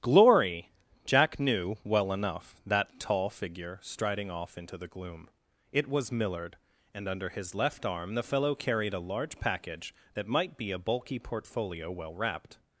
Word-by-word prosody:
Glory! 145 - +8 0.3
Jack 145 +4 +6
knew, 110 -8 +1
well 105 -2 +2
enough, 95 -3 -4
that 100 0 +1
tall 95 +1 0
figure 90 -1 -8
striding 100 -2 -3
off 85 0 -8
into 85 +2 -11
the 90 -1 -10
gloom. 85 -2 -12 0.4
It 145 0 +2
was 135 -3 -1
Millard, 90 -8 -3 0.3
and 100 0 -8
under 95 -1 -3
his 90 -1 -7
left - - -1
arm 90 +4 -4
the 120 - 0
fellow 140 +1 +1
carried 110 -7 0
a 90 -1 -6
large 95 - -4
package - - -4 0.2
that 105 -1 -4
might 165 +7 +1
be 110 -5 -4
a 90 - -3
bulky 125 +7 -2
portfolio 105 -7 -6
well 80 -3 -9
wrapped. 115 +4 -4
100 Hz, 165 wpm, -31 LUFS, 90-120 Hz, 0.4 s, Glory